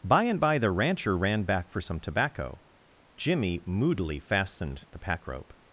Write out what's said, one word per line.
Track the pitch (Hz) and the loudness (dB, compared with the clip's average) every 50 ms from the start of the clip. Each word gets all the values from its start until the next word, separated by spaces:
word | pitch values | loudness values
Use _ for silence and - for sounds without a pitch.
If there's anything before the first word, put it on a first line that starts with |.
| - | 2
By | 92 139 185 226 | 4 4 4 4
and | 240 220 170 | 2 2 2
by | 156 151 156 | 2 2 2
the | 139 113 101 | 4 2 2
rancher | 92 104 113 160 196 - - 107 95 | 2 2 2 2 0 0 0 0 2
ran | 85 92 98 107 107 98 | 2 2 2 2 2 2
back | 90 95 92 87 - | 0 0 0 -2 -4
for | - 98 | -6 -6
some | - - 82 78 | -4 -4 -6 -6
tobacco | - - 73 107 131 147 - - 71 62 - - - - - _ - _ - - - _ - | -6 -4 -2 -2 -2 -2 -2 -6 -8 -8 -8 -14 -20 -20 -20 _ -20 _ -20 -20 -20 _ -12
Jimmy | - - 139 180 156 107 90 87 85 - | -4 0 0 2 2 2 0 -2 -2 -4
moodily | 90 90 101 123 170 170 95 90 78 76 73 | -2 0 2 2 2 2 0 -2 -4 -4 -6
fastened | - - 104 98 98 98 - - 85 71 67 67 - - | -2 0 0 0 0 -2 -4 -6 -6 -6 -6 -8 -12 -18
the | - - | -18 -12
pack | - 95 85 82 - | -6 -6 -6 -6 -6
rope. | - 65 65 - - - - - - | -10 -10 -10 -10 -14 -20 -20 -20 -20